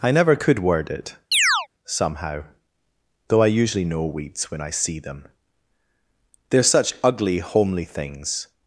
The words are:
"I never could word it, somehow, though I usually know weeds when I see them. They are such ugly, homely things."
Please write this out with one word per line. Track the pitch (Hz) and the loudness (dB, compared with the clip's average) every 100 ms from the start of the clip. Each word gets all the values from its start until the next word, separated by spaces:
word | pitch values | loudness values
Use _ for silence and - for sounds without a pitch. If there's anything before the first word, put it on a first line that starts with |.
"I | 123 | 4
never | 151 165 | 4 4
could | 143 - 117 | 4 4 2
word | 90 82 76 | 2 0 -2
it, | - - - _ - - - - _ | -8 -10 -20 _ 0 2 0 -4 _
somehow, | - - 85 78 80 76 71 _ _ _ _ _ _ _ _ | -10 -4 -2 -2 -8 -8 -12 _ _ _ _ _ _ _ _
though | 113 | 4
I | 107 110 | 4 4
usually | 117 104 | 0 0
know | 87 82 80 | -2 -2 -4
weeds | 76 73 - - | -6 -10 -10 -10
when | 78 | -8
I | 76 | -8
see | - - 80 | -6 -6 -6
them. | 71 71 71 _ _ _ _ _ _ _ _ _ _ _ _ | -10 -14 -18 _ _ _ _ _ _ _ _ _ _ _ _
They | 131 | 2
are | 123 | 4
such | 156 120 - | 2 0 0
ugly, | 127 120 101 87 | 0 2 -2 -2
homely | 80 110 98 90 | 0 2 2 -2
things." | 82 - 71 71 71 - - _ | -6 -8 -10 -10 -10 -10 -12 _